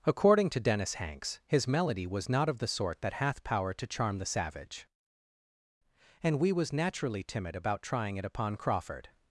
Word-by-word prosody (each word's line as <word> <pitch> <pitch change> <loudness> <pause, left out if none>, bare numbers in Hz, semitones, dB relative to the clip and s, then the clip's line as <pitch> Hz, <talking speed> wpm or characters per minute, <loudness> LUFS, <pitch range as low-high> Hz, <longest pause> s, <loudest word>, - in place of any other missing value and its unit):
According 200 +4 +7
to 130 - 0
Dennis 105 -4 +1
Hanks, 75 -7 -6
his 135 -5 +3
melody 135 - +1
was 95 +1 -4
not 135 +5 +3
of 155 - -1
the 120 0 -3
sort - - -2
that - - -2
hath 140 0 -1
power 95 -5 0
to 95 - -7
charm 110 -5 -1
the 95 - -6
savage; - - -4 1.4
and 160 -4 +3
we 180 +3 +4
was 170 -6 0
naturally 145 - -1
timid 90 -2 -6
about 100 +2 -2
trying 105 -6 -2
it 95 - -5
upon 105 +1 -3
Crawford. - - -3
115 Hz, 180 wpm, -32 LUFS, 100-155 Hz, 1.4 s, According